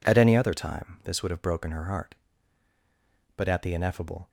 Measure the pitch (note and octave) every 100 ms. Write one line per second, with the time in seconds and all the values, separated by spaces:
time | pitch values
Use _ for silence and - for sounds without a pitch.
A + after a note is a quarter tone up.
0 | - A2 A#2 A#2 A2+ - D#2 - - F2+
1 | - F2 F2+ E2+ F2+ E2+ E2 D#2+ E2 F#2+
2 | - - _ _ _ _ _ _ _ _
3 | _ _ _ - F#2 F2+ F#2 E2+ F2+ -
4 | E2 E2+ F2